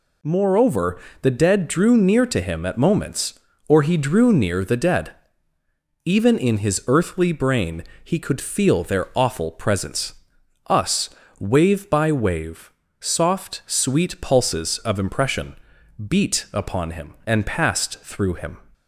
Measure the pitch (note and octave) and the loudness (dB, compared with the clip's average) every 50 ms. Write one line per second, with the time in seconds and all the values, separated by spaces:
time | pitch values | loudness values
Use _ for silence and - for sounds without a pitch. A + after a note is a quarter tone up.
0 | _ _ _ _ - D3 E3 F#3 G3+ G3 F#3 G#3 B3+ B3 C3+ F#2+ E2+ F2+ F2 - | _ _ _ _ -6 -4 -2 0 0 2 4 4 2 2 2 0 -2 -2 -4 -6
1 | - - - - - C3+ B2 A#2+ D#3 F3 G3+ G#3 E3+ C3 - D#3+ G3 A3+ B3 A#3 | -18 -20 -20 -2 -2 -2 2 2 2 4 4 2 0 -2 0 2 4 4 6 6
2 | F#3+ F#3 G#3 A#3+ B3+ A#3+ - G2+ F2 G2+ E2 D#2+ E2 F#2 - A2+ C3+ F3+ G#3 D#3 | 4 4 4 2 2 2 0 -2 -2 -2 -6 -4 -4 -4 0 2 2 2 2 2
3 | D2+ - - - - - - _ _ _ _ _ _ - D3 D#3 C#3+ D3+ F3+ E3 | -2 -4 -8 -8 -8 -8 -10 _ _ _ _ _ _ 4 4 4 6 4 0 0
4 | C3+ C#3 E3 A3 A#3+ B3 A3 D3 G2+ E2+ E2+ F#2 G2 - A#2+ A#2+ D3 F3 E3+ F#2+ | 0 2 4 4 4 6 4 4 2 2 0 -4 -2 -2 -2 0 0 0 0 0
5 | D#2 - - _ _ _ _ _ _ _ _ _ _ _ _ _ _ _ _ _ | -4 -6 -16 _ _ _ _ _ _ _ _ _ _ _ _ _ _ _ _ _
6 | _ E3 F#3 A3 A3 A#3+ A#3 A3+ - A#2+ A2 G#2 G2+ G#2 F#2+ - - - B2+ D#3+ | _ 0 0 4 4 4 2 2 2 0 0 0 0 -2 -2 -2 0 2 2 2
7 | F3 - - F#3 F3+ F3+ E3 - C3+ C3 C3 A#2+ F#2 E2 E2 E2 - - - - | 2 0 -2 -2 0 0 0 -2 -2 0 0 0 -2 -4 -6 -10 -12 -16 -20 -20
8 | - - E3+ D#3+ - - C3+ - - - - - G3+ F#3 A#2+ F2 F2 - G2+ F#2+ | -8 -6 -6 -6 -2 -4 -4 -4 -4 -8 -2 0 2 4 2 2 0 -2 -2 -2
9 | - - - A#2 C3 A#2+ - - D#2+ E2 - - - A2+ G#2 F2+ - C#2+ - - | -2 -2 -2 0 0 0 0 -4 -8 -8 -8 -4 0 0 0 0 -2 -8 -8 -8
10 | - - - - _ _ _ _ _ _ _ _ _ - F#3 C#3+ - - - - | -8 -8 -12 -20 _ _ _ _ _ _ _ _ _ 0 0 0 0 -2 -4 -4
11 | - - - - _ _ _ - F#2+ G2 A#2 D3 E3+ F#3+ G3+ F#3+ - - D3+ D3+ | -4 -6 -10 -20 _ _ _ -10 -4 2 4 4 4 4 2 0 0 -2 0 0
12 | D#3 D#3 D3+ C3+ G#2+ F#2+ F2 D#2+ D#2+ D#2+ E2 - - - _ _ _ _ _ _ | 2 0 0 0 0 -2 -2 -2 -6 -10 -12 -16 -20 -20 _ _ _ _ _ _
13 | - - - - E3 F3 F#3+ F#3+ - - - - _ - - - - C3 B2+ D#3+ | -6 -6 -2 0 0 0 0 -2 -6 -14 -16 -16 _ -2 0 0 0 2 0 0
14 | F3+ F3 - - - - C3+ B2+ - - - E2 E2 - - - - A2+ G#2 G2+ | 0 -2 -6 -10 -2 2 2 2 2 2 -4 -4 -4 -4 -6 -6 -4 -4 -2 -2
15 | G2 F#2 - - C3+ B2+ - - D2 C#2 - - - _ _ _ _ _ _ - | -2 -4 -2 -2 -2 -2 -2 -6 -6 -10 -14 -20 -20 _ _ _ _ _ _ -14
16 | G#2+ G2+ E3 G3+ F#3+ - - - - - - G#2 F#2+ - - F#2 E2+ D#2+ E2+ E2+ | -6 -2 0 0 0 0 -2 -6 -6 -4 -6 -6 -6 -4 -6 -6 -6 -6 -8 -10
17 | D2 - - - - - A2+ A2 G2+ - - - D#3+ B2 G2 - - - - - | -14 -16 -18 -14 -4 0 0 0 0 -2 -2 -2 -2 0 0 -2 -6 -6 -10 -18
18 | - - - - G#2 F#2 E2+ - - D2 D2+ - - - - _ _ | -18 -16 -4 -2 -2 -2 -2 -4 -8 -12 -12 -16 -20 -20 -20 _ _